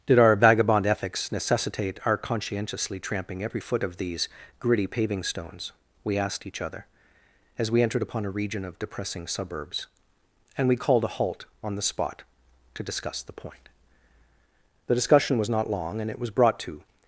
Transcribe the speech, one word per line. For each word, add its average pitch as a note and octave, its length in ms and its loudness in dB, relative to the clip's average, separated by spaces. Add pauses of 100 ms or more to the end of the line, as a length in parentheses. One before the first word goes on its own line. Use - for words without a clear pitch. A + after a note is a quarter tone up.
Did B2+ 100 8
our A2+ 180 8
vagabond G#2+ 520 6
ethics - 440 -2
necessitate G#2 720 -2
our A2 120 4
conscientiously G#2 840 -4
tramping F#2 440 -6
every G#2+ 180 -4
foot G#2+ 240 -2
of F2+ 140 -6
these E2+ 320 -4 (320)
"gritty A2+ 260 2
paving G#2 380 -2
stones," E2+ 480 -8 (320)
we G2+ 120 0
asked G2 300 -2
each - 140 -10
other, F#2 260 -8 (720)
as A2 100 -2
we A#2 140 4
entered A#2 200 0
upon A2 220 -4
a G2 60 -4
region G#2 320 -4
of F2+ 160 -10
depressing F#2+ 480 -8
suburbs, E2+ 600 -6 (680)
and C3 120 4
we B2+ 80 6
called B2 260 4
a A2 120 -4
halt F#2+ 320 -2 (180)
on G2+ 100 -4
the G2+ 60 -4
spot - 420 -4 (520)
to - 80 -8
discuss - 400 -8
the - 100 -16
point. - 380 -16 (1160)
The B2 80 2
discussion C#3 420 4
was G#2+ 120 0
not A2 200 0
long, F#2 300 -4
and G#2+ 100 -6
it - 100 -8
was A#2 120 -6
brought A#2 300 4
to D2+ 220 -12 (240)